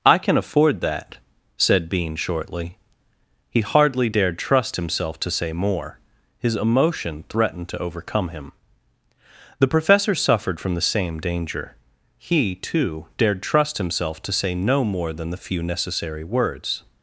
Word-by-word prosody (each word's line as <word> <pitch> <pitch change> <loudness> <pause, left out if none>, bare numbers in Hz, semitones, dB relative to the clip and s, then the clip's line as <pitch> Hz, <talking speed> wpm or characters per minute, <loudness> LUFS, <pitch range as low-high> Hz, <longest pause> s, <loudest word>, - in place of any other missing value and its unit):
"I - - +10
can - - +1
afford 150 -1 +3
that," - - -4 0.4
said 90 -4 +4
Bean 85 -3 -2
shortly. 85 +3 -4 0.7
He 115 - +3
hardly 130 +1 +4
dared 95 -6 +1
trust 130 -5 +2
himself 80 -2 -3
to 90 - -2
say 85 -2 -1
more. 90 +1 -3 0.4
His 115 -2 0
emotion 110 - +1
threatened 105 -6 -1
to - - -6
overcome 85 +2 -3
him. 75 -4 -12 1.1
The 135 - +6
professor 200 +8 +5
suffered 95 - +1
from 95 -2 -2
the 85 - -3
same 85 -6 0
danger. 85 -1 -4 0.4
He, 130 - +1
too, 90 - -2
dared 105 -4 +2
trust 150 +4 +2
himself 85 -4 -3
to - - -5
say 95 -2 +1
no 125 +9 +2
more 90 -6 -2
than 80 +1 -6
the 90 - -5
few 90 -2 -5
necessary 85 -2 -3
words. 120 +9 -2
90 Hz, 150 wpm, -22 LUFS, 85-115 Hz, 1.1 s, I